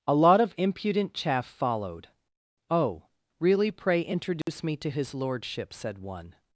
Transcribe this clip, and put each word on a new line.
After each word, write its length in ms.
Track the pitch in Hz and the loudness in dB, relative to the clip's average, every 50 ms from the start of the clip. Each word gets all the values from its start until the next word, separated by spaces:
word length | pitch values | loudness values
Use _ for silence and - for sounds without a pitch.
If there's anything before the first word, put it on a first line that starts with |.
| _ | _
A 80 | - 143 | 2 4
lot 260 | 147 156 170 185 208 | 6 8 8 8 8
of 140 | 233 190 - | 6 2 0
impudent 560 | - 180 196 190 - - 208 190 208 202 185 - | -2 -2 -2 -2 -2 -4 -2 0 0 -2 -2 -6
chaff 320 | - - 165 135 127 123 | -4 -2 0 0 0 -2
followed. 600 | - - _ - 123 117 110 101 92 85 82 - _ _ _ _ _ _ _ _ _ _ _ _ _ | -4 -6 _ -2 0 0 -2 -4 -8 -10 -12 -16 _ _ _ _ _ _ _ _ _ _ _ _ _
"Oh! 340 | 165 170 151 113 87 78 _ _ _ _ _ _ _ _ | 0 0 2 0 -2 -8 _ _ _ _ _ _ _ _
really, 300 | 160 180 196 196 208 214 | 2 2 4 4 2 -2
pray 320 | - - - 190 175 170 | -2 -2 0 0 2 2
introduce 640 | 165 - - 180 - - 180 156 156 - 151 - - | 0 -2 -4 -4 -2 -4 -6 -4 -4 -6 -6 -4 -6
me 120 | 160 151 | -6 -6
to 120 | 143 - 156 | -4 -6 -6
his 240 | 120 147 135 - - | -4 -4 -4 -4 -4
lordship," 580 | 135 131 131 127 120 - - - 123 101 - | -6 -4 -4 -4 -6 -8 -8 -8 -8 -8 -10
said 280 | - - - 110 101 98 | -12 -10 -10 -10 -8 -8
one. 360 | 95 98 95 87 85 85 - _ _ _ _ | -10 -10 -10 -10 -12 -16 -20 _ _ _ _